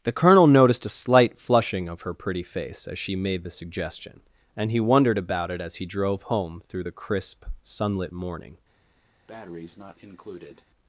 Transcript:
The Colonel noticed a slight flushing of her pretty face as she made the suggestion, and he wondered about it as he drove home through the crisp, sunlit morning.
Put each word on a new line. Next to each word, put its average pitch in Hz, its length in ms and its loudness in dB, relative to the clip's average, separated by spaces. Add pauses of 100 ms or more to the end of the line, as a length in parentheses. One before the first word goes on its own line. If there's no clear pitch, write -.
The - 80 -2
Colonel 180 360 8
noticed 135 400 6
a - 80 -8
slight 123 420 4
flushing 101 500 0
of 85 140 -12
her 87 140 -8
pretty 90 260 -6
face - 460 -10
as - 100 -10
she - 180 -6
made 95 280 -4
the 87 80 -12
suggestion, - 720 -10 (360)
and 107 140 -4
he 117 80 0
wondered 117 400 4
about 90 320 -6
it 90 100 -6
as 85 140 -10
he 95 100 -8
drove 98 380 -4
home 85 440 -4
through 92 180 -8
the 85 100 -10
crisp, - 520 -8 (180)
sunlit 98 500 -6
morning. 90 460 -10 (2250)